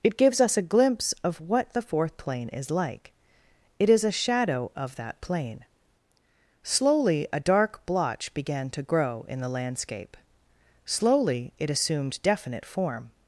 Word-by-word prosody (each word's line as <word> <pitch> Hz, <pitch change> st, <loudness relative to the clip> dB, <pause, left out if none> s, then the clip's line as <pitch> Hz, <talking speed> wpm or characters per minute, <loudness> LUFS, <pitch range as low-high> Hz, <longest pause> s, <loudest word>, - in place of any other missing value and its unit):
It 215 Hz, 0 st, +3 dB
gives 265 Hz, -1 st, +6 dB
us 235 Hz, -4 st, +5 dB
a -, -, +4 dB
glimpse 235 Hz, +7 st, +3 dB
of 170 Hz, -1 st, -2 dB
what 225 Hz, +10 st, -1 dB
the 240 Hz, -, 0 dB
fourth 160 Hz, -6 st, -2 dB
plane 125 Hz, -4 st, -6 dB
is 135 Hz, +4 st, -8 dB
like. 165 Hz, -7 st, -4 dB, 0.6 s
It 205 Hz, +3 st, +3 dB
is 225 Hz, -1 st, +7 dB
a 215 Hz, -, +2 dB
shadow 235 Hz, -, 0 dB
of 135 Hz, -1 st, -7 dB
that 115 Hz, -2 st, -10 dB
plane." 150 Hz, -11 st, -6 dB, 1.0 s
Slowly 260 Hz, -, +3 dB
a 140 Hz, -, 0 dB
dark 195 Hz, +8 st, +2 dB
blotch 175 Hz, -2 st, -2 dB
began 140 Hz, -2 st, -5 dB
to 145 Hz, -, -7 dB
grow 135 Hz, -7 st, -1 dB
in 130 Hz, -1 st, -7 dB
the 125 Hz, -, -4 dB
landscape. 125 Hz, 0 st, -6 dB, 0.7 s
Slowly 230 Hz, -, +2 dB
it 155 Hz, -1 st, -3 dB
assumed 140 Hz, -2 st, -1 dB
definite 175 Hz, -, -1 dB
form. 120 Hz, -12 st, -5 dB
160 Hz, 155 wpm, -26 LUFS, 130-215 Hz, 1.0 s, is